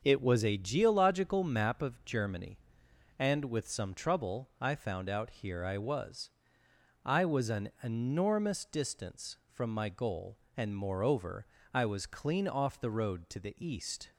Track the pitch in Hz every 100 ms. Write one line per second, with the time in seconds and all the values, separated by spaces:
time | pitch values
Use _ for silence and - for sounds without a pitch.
0 | 139 139 131 120 107 101 92 143 226 208
1 | 190 185 180 196 180 113 107 127 139 120
2 | - 117 101 92 92 98 - - - -
3 | - - 135 147 139 113 - - 98 92
4 | 156 180 104 110 135 _ 123 147 127 92
5 | 92 101 113 - 101 87 92 101 113 143
6 | - - - _ _ _ _ _ _ _
7 | - 147 180 143 113 107 104 _ 120 113
8 | 123 151 202 214 208 190 - 156 139 -
9 | - - - - _ - 117 110 107 92
10 | 117 85 92 - _ - 107 101 98 92
11 | 117 135 90 95 - _ - 131 113 101
12 | - - 143 180 196 139 139 - 120 110
13 | 107 90 85 98 101 - 170 107 - -
14 | -